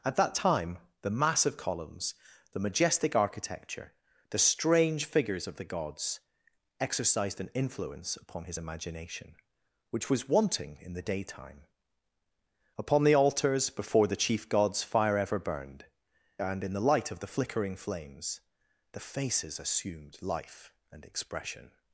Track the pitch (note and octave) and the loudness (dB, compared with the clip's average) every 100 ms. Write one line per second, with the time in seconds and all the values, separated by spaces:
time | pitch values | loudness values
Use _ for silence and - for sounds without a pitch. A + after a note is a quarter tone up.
0 | C3+ C3+ F3 - F#3+ C#3 E2+ F2 _ _ | 0 2 2 2 2 2 0 -8 _ _
1 | G2+ A2+ D3+ D#3+ D3 B2 - E2+ D2+ E2 | -4 2 2 4 0 0 -4 -4 -6 -8
2 | - - - - _ - G2+ - E3+ - | -10 -10 -20 -20 _ -2 -2 2 2 2
3 | D#3 A#2 G2+ - - F#2 - - - _ | 2 2 2 -2 -8 -10 -10 -14 -14 _
4 | _ _ _ G#2+ - - D#3+ E3 D#3+ D#3 | _ _ _ 2 2 2 4 4 4 0
5 | D3 D#3+ G#2+ F#2 F#2 - F2+ F2 D2+ D2 | 0 0 2 -4 -6 -10 -8 -6 -6 -6
6 | - - _ _ _ _ _ _ C3 - | -8 -8 _ _ _ _ _ _ -4 0
7 | A#2 A2+ G2+ - F#2 B2+ C3 - D#2 C#2+ | 0 0 -2 -4 -4 -2 -2 -2 -6 -6
8 | E2+ - - F2 E2 E2 D#2+ D#2+ F2 E2 | -10 -10 -10 -10 -8 -8 -8 -8 -8 -8
9 | E2 - - - _ _ _ _ _ A2+ | -10 -12 -14 -20 _ _ _ _ _ -6
10 | - C3 - F3 G#3+ - D2 D2 E2 F2 | 0 -2 4 4 4 -2 -6 -10 -8 -6
11 | F2 G2 F#2+ - C2+ C#2+ - _ _ _ | -2 -4 -4 -12 -16 -18 -20 _ _ _
12 | _ _ _ _ _ _ _ - - D3 | _ _ _ _ _ _ _ -10 2 6
13 | D3 D3 C#3 C#3 C#3+ C3+ - - - A2+ | 8 8 6 4 2 2 0 -4 2 6
14 | G#2 G2 - A2 - G#2+ G#2 - - A#2 | 6 2 0 0 2 4 4 0 0 2
15 | G#2+ G2+ G2 G#2 F2+ D2+ C#2 C2+ - _ | 4 2 0 -2 -2 -4 -8 -16 -20 _
16 | _ _ _ - F#2+ F#2+ F#2+ G2 A#2+ D3 | _ _ _ -6 -4 -2 -4 0 2 2
17 | - G#2+ G2+ - B2+ A2+ G2 F#2 - F2+ | 0 -10 -6 -4 -2 -2 -4 -6 -6 -8
18 | D2+ C2+ - - _ _ _ _ _ - | -8 -12 -10 -10 _ _ _ _ _ -14
19 | - C#3+ C3+ - D#2+ - D#2+ - G2 E2 | -8 -4 -2 -2 -4 -8 -4 -4 -4 -8
20 | D2 - F#2 E2 - - - _ _ D#2 | -14 -8 -4 -4 -6 -20 -20 _ _ -20
21 | - - - E2 - - B1+ _ _ | -10 -10 -6 -8 -8 -12 -16 _ _